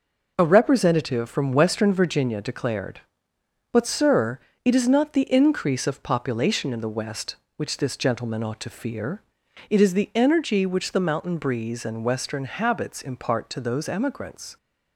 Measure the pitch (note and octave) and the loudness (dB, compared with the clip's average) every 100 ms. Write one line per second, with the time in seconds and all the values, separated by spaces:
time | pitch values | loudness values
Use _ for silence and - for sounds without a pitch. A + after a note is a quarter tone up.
0 | _ _ _ - E3 G3 A#3+ C4 F3 E3 | _ _ _ 0 6 6 6 4 4 2
1 | - A#2+ A#2 - C#3 B2+ F3 - G3+ F#3 | 0 -4 -2 -2 0 4 4 4 2 4
2 | E3+ D3 B2+ G#2+ G#2 - B2+ G#2+ F#2 - | 2 2 0 -2 -6 -4 -4 -4 -6 -14
3 | _ _ _ _ _ _ _ A#3+ - - | _ _ _ _ _ _ _ 0 0 0
4 | D4 G3+ A2+ B2+ _ _ B3+ B3+ B3 C#4 | 2 4 0 -6 _ _ 2 2 4 2
5 | D4+ C#4 C4 C4 D4 D4 D3+ C3 - C3+ | 2 -2 2 4 4 2 -2 -2 -4 -6
6 | - B2 - A#2 C3 - C#3+ A#2 A2 G#2+ | -2 -2 -2 -2 0 -2 -4 -4 -6 -6
7 | G#2+ A2 - - _ - D3+ - C3+ - | -8 -10 -12 -14 _ -10 -8 -4 -4 0
8 | C#3 A#2 A#2+ A2 A2+ G#2+ - - A#2 A2+ | -2 -2 -4 -4 -4 -6 -12 -8 -8 -6
9 | A2 G3 _ _ _ - - G#3 G3+ F3+ | -6 -8 _ _ _ -20 -2 4 4 2
10 | G3+ A3 C4 E4 - G3+ F#3+ F#3 - G3 | -2 2 4 2 0 0 0 -2 -2 -2
11 | F3 D3+ F3 E3 C#3+ A#2+ A2+ A#2+ A2+ A2+ | 0 -2 -4 -4 -2 -2 -4 -6 -6 -4
12 | A2+ C3 - C#3+ C3 - A#3 F#3 G#2+ - | -2 -2 -4 -8 -8 -4 -2 -2 -6 -8
13 | C#3+ B2 - A2+ - - A#2 B2+ - F#3 | -12 -8 -2 -2 -4 -8 -4 -4 -4 -4
14 | C4+ - G2 - - - _ _ _ | -4 -6 -14 -14 -20 -20 _ _ _